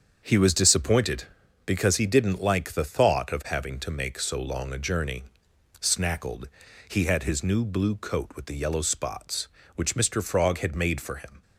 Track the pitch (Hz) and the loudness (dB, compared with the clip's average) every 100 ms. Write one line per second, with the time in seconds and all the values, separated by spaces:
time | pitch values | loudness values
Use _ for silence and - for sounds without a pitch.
0 | _ _ - 107 95 85 - 78 - 113 | _ _ 2 6 6 6 4 4 4 2
1 | 98 65 - _ _ _ - 95 104 90 | 2 -4 -8 _ _ _ -4 2 2 2
2 | 104 131 107 90 98 92 76 - 76 - | 4 4 4 0 0 0 0 -4 -4 4
3 | 120 69 64 73 - 71 67 67 - 76 | 4 4 -2 -6 -4 -6 -6 -8 -6 -6
4 | 67 - - 67 65 64 65 67 73 87 | -6 -6 -6 -4 -4 -6 -6 -6 -2 -2
5 | 73 62 65 _ _ _ _ - - - | -2 -8 -14 _ _ _ _ -6 -2 0
6 | 87 85 67 55 62 _ - - - 101 | 0 -2 -6 -10 -14 _ -20 -20 -4 0
7 | 85 85 - 73 92 107 113 92 101 104 | 2 0 0 -2 0 0 0 0 0 -2
8 | - 82 - - 71 71 73 80 78 - | -4 -4 -4 -12 -10 -4 -2 -2 -2 -4
9 | 67 - - - - _ - - - - | -6 -8 -8 -8 -8 _ -12 -4 -2 0
10 | - 113 98 92 87 87 92 76 85 85 | 0 -2 0 2 2 2 -4 0 0 -2
11 | - 65 - - _ | -6 -12 -14 -20 _